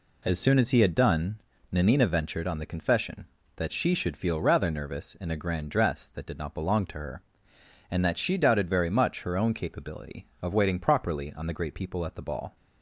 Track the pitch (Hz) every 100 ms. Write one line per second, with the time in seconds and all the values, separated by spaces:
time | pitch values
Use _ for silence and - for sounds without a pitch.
0 | _ _ 92 90 - 135 120 123 98 85
1 | 123 80 85 107 _ _ _ 90 92 143
2 | 104 80 76 82 85 78 76 - - 117
3 | - - - _ _ - 78 - 170 180
4 | 87 76 90 80 110 160 92 76 71 73
5 | - - 90 80 87 82 76 104 107 69
6 | - - - - 73 - 80 107 92 76
7 | 73 65 _ _ _ _ - - _ 90
8 | 90 85 - 190 143 107 87 92 85 110
9 | 127 - 90 90 113 113 82 - 73 78
10 | - - - _ 87 104 101 90 - 143
11 | - 76 71 71 82 80 80 - 92 90
12 | 82 - 76 69 - _ _ _